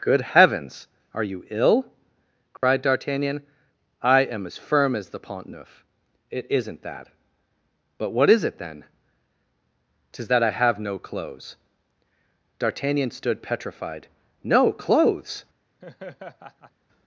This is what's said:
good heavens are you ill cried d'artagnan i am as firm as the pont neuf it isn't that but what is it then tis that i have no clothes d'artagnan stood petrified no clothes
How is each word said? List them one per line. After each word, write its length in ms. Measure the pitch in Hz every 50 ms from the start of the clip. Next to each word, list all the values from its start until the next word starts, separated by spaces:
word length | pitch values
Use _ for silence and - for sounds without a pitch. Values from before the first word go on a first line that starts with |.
good 200 | - 120 131 135
heavens 640 | 123 - - 160 185 151 113 82 71 65 - - - _ _ _ _ _ -
are 100 | 110 110
you 220 | 98 95 90 - -
ill 360 | 110 107 123 156 208 262 262 - _ _ _ _ _ _ _ _ _ _ _ _ _
cried 280 | - - 127 135 127
d'artagnan 640 | 127 135 131 127 - - 139 139 143 139 143 147 - _ _ _ _ _ _ _ _ _ _ _
i 200 | - 123 131 135
am 260 | 135 - 117 104 95
as 100 | 87 -
firm 380 | - - - 151 147 139 135 127
as 140 | 107 95 -
the 100 | -
pont 320 | 98 - - 101 92 - -
neuf 360 | 87 78 69 - - _ _ _ _ _ _ _ _ _ _ _
it 160 | 120 127 123 -
isn't 320 | 139 131 110 107 85 80 -
that 260 | 85 76 67 65 _ _ _ _ _ _ _ _ _ _ _ _ _ _ _ _ _ _
but 140 | _ 110 98
what 180 | 110 120 139 170
is 160 | 226 220 180
it 120 | 113 -
then 280 | - 92 82 78 76 - _ _ _ _ _ _ _ _ _ _ _ _ _ _ _ _ _ _ _ _ _ _ _ _ _
tis 160 | - - 117
that 140 | 101 127 120
i 100 | 117 110
have 280 | 101 - 120 120 110 107
no 180 | 107 101 101
clothes 600 | 92 - - 117 98 82 76 67 65 - - - _ _ _ _ _ _ _ _ _ _ _ _ _ _ _ _ _ _ _ _
d'artagnan 540 | _ 120 113 - - - 143 147 147 135 120
stood 300 | - - - 123 110 -
petrified 680 | - - 120 - - 98 - - 92 82 80 78 - _ _ _ _ _ _ _
no 300 | - 110 165 247 269 160
clothes 720 | - - - - 208 294 330 - 101 73 69 - - - - _ _ _ _ _ _ _ - 175 139 _ 196 180 143 _ 190 170 - _ - - _ _ 147 _ _ _ _ _ _ _ _